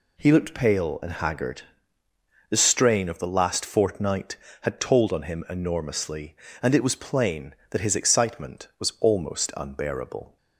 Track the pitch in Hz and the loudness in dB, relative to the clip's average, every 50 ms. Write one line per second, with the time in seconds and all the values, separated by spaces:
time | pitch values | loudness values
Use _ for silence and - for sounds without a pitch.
0 | _ _ _ _ - 147 151 156 - - - - 131 110 101 95 87 78 69 - | _ _ _ _ 4 6 6 6 4 0 -6 0 2 2 4 4 0 -2 -4 -6
1 | - 85 85 - 85 80 80 67 65 64 65 - - _ _ _ _ _ _ _ | -8 -8 -6 -4 -4 -4 -2 -4 -6 -8 -8 -10 -18 _ _ _ _ _ _ _
2 | _ _ _ _ _ _ _ _ _ _ 110 110 - - - - 127 120 110 101 | _ _ _ _ _ _ _ _ _ _ 0 2 2 2 4 6 4 4 4 4
3 | 92 85 87 - 90 90 92 95 90 90 - - - - - 110 101 92 - - | 0 -4 -6 -6 -6 -2 2 2 2 2 0 -4 -8 0 2 2 2 2 0 -2
4 | 101 101 98 95 - _ - _ - - - _ - 110 - - - - 135 123 | -2 0 0 -2 -4 _ -14 _ -14 -20 -20 _ -6 -6 -4 -4 0 4 4 4
5 | 113 98 92 80 73 - 85 82 - - 90 90 87 87 85 85 78 73 71 - | 4 2 -2 -4 -6 -6 -8 -8 -8 -8 -8 -6 -4 -2 -4 -4 -4 -6 -8 -8
6 | - - 78 78 76 76 _ _ - - - - - 123 135 156 117 131 - - | -8 -8 -10 -10 -10 -14 _ _ -20 -20 -12 -2 2 4 4 4 2 2 -2 -4
7 | - - - 135 120 98 80 78 69 71 - _ _ _ - 110 - 107 95 - | -6 -4 -2 0 0 0 -2 -4 -10 -14 -18 _ _ _ -6 -2 -2 0 -2 0
8 | - - - 127 120 113 - - 76 64 - - - _ _ _ 98 - - _ | 2 2 2 2 2 0 -2 -10 -14 -14 -14 -18 -20 _ _ _ -6 -6 -2 _
9 | - 113 107 95 80 - - - - - - - 73 69 67 71 71 73 69 64 | 2 2 2 2 -2 -6 -6 -6 -6 -6 -6 -8 -10 -8 -6 -6 -6 -4 -4 -6
10 | 62 - - - - - _ _ _ _ _ | -8 -8 -10 -12 -12 -14 _ _ _ _ _